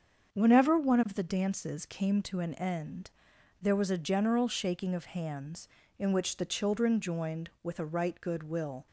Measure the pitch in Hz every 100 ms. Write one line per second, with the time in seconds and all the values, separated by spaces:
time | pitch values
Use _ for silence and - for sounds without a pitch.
0 | _ _ _ 196 226 247 269 330 277 240
1 | 220 190 170 190 190 196 160 147 - -
2 | 196 202 - 185 170 - 185 170 151 175
3 | - _ _ _ _ _ 196 202 190 185
4 | 151 196 220 233 247 - 190 180 190 180
5 | - 175 160 143 143 165 - - _ _
6 | 196 190 180 - 175 - 208 208 233 226
7 | 175 165 160 160 165 _ 175 170 156 170
8 | 175 170 180 170 156 165 151 131 -